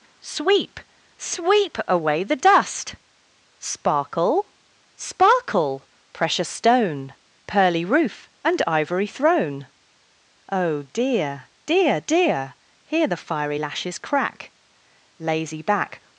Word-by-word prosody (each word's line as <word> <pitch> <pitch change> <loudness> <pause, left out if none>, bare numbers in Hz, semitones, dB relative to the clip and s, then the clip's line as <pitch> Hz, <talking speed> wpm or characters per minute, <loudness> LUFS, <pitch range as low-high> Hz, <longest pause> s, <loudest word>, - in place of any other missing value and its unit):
Sweep! 385 +6 0 0.4
Sweep! 390 +1 +1
Away 160 -2 +1
the 300 - 0
dust! 385 +4 +3 0.6
Sparkle! 165 - -1 0.5
Sparkle! 375 - +2 0.3
Precious 165 +1 -1
stone, 175 - +1 0.3
Pearly 180 -4 +2
roof, 280 - 0
And 330 +4 +2
ivory 165 +5 0
throne! 245 - 0 0.8
"Oh, 170 -6 -1
dear! 190 - -2 0.2
dear! 335 -1 +3
dear! 305 - +1 0.3
Hear 315 +1 +1
the 175 - -3
fiery 150 -2 -4
lashes 150 +4 -5
crack! 280 -1 -3 0.7
lazy 160 -1 -4
back! 205 +4 -2
185 Hz, 95 wpm, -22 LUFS, -, 0.8 s, dust